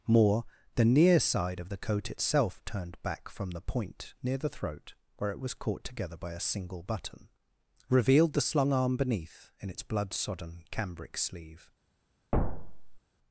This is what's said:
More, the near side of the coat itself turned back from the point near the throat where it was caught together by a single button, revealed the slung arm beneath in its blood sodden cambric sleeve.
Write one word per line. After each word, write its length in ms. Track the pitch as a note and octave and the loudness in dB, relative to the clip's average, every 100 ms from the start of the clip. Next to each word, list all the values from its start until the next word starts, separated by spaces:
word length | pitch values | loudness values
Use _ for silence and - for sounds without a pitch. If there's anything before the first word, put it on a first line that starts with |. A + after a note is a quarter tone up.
| - | 6
More, 380 | A2+ G#2 G#2+ - _ _ | 6 6 4 -2 _ _
the 100 | - | 2
near 340 | A2+ C3 F3 E3+ | 4 6 6 6
side 400 | - G#2 F2+ F#2 | 4 0 -2 -4
of 100 | F2+ | -8
the 80 | G2 | -6
coat 320 | - G#2 - | -2 -2 -2
itself 540 | - - D3 G#2 - | -4 0 2 0 -4
turned 360 | - G#2 F2 - | -8 -6 -6 -6
back 260 | F#2+ E2 - | -6 -6 -10
from 220 | - F#2+ | -8 -6
the 100 | F2+ | -4
point 520 | - B2+ G2+ - - - | -4 -2 -4 -10 -18 -8
near 140 | B2+ C3+ | -4 -2
the 120 | D3 | -4
throat 440 | - E2+ D2+ - - _ _ | -4 -6 -6 -16 -20 _ _
where 140 | G#2 | -4
it 80 | E2 | -4
was 140 | B2+ | -8
caught 300 | - - G2 | -4 -4 -4
together 340 | - B2 F2+ E2 | -6 -8 -8 -6
by 160 | F2 | -8
a 60 | E2+ | -6
single 420 | - G2+ F2+ F2+ | -6 -6 -6 -10
button, 480 | F2 A2 - - - _ _ _ _ _ _ | -6 -6 -6 -14 -20 _ _ _ _ _ _
revealed 440 | B2+ A#2+ C3+ E3 | 4 6 6 6
the 80 | C#3+ | 2
slung 320 | - D3+ C#3 | 0 2 2
arm 240 | C3+ B2+ B2+ | 2 2 0
beneath 540 | B2+ G#2 D#2+ - - _ | 0 0 -4 -16 -20 _
in 100 | F#2+ | -10
its 140 | - | -10
blood 320 | - G#2+ G2+ | -4 -4 -2
sodden 500 | - - F2 E2 E2+ - | -4 -6 -6 -8 -12 -8
cambric 480 | - G2 E2 - - | -4 -4 -6 -10 -6
sleeve. 520 | - F2 D#2+ D#2+ - _ _ _ _ _ _ - - - - - - - _ _ _ | -6 -6 -14 -18 -20 _ _ _ _ _ _ 4 4 2 -4 -6 -10 -14 _ _ _